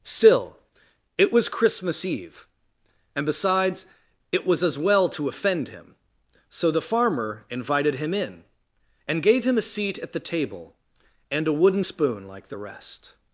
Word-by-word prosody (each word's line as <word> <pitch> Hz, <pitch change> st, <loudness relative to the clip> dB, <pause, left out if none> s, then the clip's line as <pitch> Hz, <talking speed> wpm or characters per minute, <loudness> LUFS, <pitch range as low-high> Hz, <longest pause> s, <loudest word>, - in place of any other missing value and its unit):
Still, -, -, +5 dB, 0.6 s
it 395 Hz, 0 st, +5 dB
was 235 Hz, -1 st, +4 dB
Christmas 185 Hz, -7 st, +2 dB
Eve, 185 Hz, -, -7 dB, 0.7 s
and 140 Hz, -, -3 dB
besides 185 Hz, +3 st, +2 dB, 0.5 s
it 185 Hz, -, -1 dB
was 180 Hz, -1 st, +1 dB
as 160 Hz, -6 st, 0 dB
well 190 Hz, +3 st, +3 dB
to 145 Hz, -4 st, -4 dB
offend 195 Hz, -4 st, -2 dB
him, -, -, -19 dB, 0.5 s
so 165 Hz, -, +1 dB
the 160 Hz, +1 st, 0 dB
farmer 110 Hz, -, -2 dB
invited 145 Hz, +4 st, -1 dB
him 155 Hz, +5 st, -4 dB
in, 95 Hz, -, -5 dB, 0.6 s
and 155 Hz, +2 st, -2 dB
gave 235 Hz, +3 st, +4 dB
him 255 Hz, -2 st, +2 dB
a -, -, +3 dB
seat 205 Hz, -2 st, +2 dB
at -, -, -11 dB
the 165 Hz, -, -4 dB
table 140 Hz, -, -6 dB, 0.5 s
and 155 Hz, +2 st, -2 dB
a 155 Hz, -, +2 dB
wooden 190 Hz, +5 st, +3 dB
spoon 140 Hz, -, -2 dB
like 95 Hz, 0 st, -17 dB
the -, -, -11 dB
rest. 100 Hz, -1 st, -11 dB
170 Hz, 155 wpm, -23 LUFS, 145-200 Hz, 0.7 s, Still